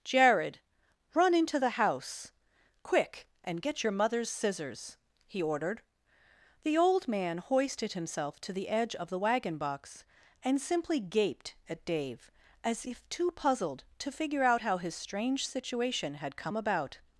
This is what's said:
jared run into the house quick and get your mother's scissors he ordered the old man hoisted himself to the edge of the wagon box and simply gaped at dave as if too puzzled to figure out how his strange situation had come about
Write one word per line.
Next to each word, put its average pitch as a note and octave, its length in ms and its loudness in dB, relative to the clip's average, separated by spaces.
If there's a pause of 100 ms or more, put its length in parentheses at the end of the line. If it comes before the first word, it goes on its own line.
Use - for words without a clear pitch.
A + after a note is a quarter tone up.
jared A#3 580 6 (520)
run F4 220 6
into D#4+ 240 4
the B3 180 2
house - 560 0 (500)
quick - 460 0 (160)
and E3+ 160 -4
get D4 240 -4
your A3 80 2
mother's A3 380 0
scissors E3 680 -6 (300)
he F#3+ 160 -6
ordered D#3 400 -2 (800)
the D#4 160 0
old F#4 300 4
man F3+ 320 -2
hoisted C4 540 -2
himself D#3 480 -6
to G3+ 100 -10
the F#3 160 -6
edge A3 260 0
of E3+ 160 -8
the F#3 80 -4
wagon G#3 400 0
box C#3+ 480 -8 (380)
and C4+ 180 2
simply E4+ 380 0
gaped G3 560 -2 (120)
at - 160 -8
dave C#3+ 460 -4 (340)
as A#3 220 -2
if - 240 -12
too F4 220 0
puzzled A3+ 540 -2 (120)
to C#4 140 -6
figure C#4+ 320 -2
out A#3+ 180 4
how A3 160 0
his F3 180 -4
strange B3 540 -4
situation A#3+ 680 -4
had C#3+ 200 -6
come G#3+ 220 -4
about G3+ 420 -2 (200)